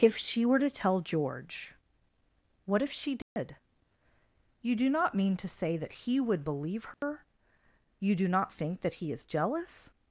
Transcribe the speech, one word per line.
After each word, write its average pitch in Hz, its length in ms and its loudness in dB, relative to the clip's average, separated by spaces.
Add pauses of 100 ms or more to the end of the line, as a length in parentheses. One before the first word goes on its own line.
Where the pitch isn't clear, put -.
"If 226 160 6
she - 300 0
were 262 100 6
to 269 140 2
tell 190 300 2
George." 143 720 -4 (880)
"What 202 160 2
if 285 100 -2
she - 220 -4
did? - 440 -8 (1040)
You 240 120 2
do 247 140 4
not 320 240 2
mean 196 240 2
to 185 100 -8
say 165 300 -2
that - 320 -6
he 254 100 2
would 220 240 0
believe 156 420 -4
her? 294 380 -6 (760)
You 196 160 2
do 185 120 2
not 185 240 2
think 170 300 -4
that 165 140 0
he 156 160 -4
is 117 120 -6
jealous?" 247 680 -4 (180)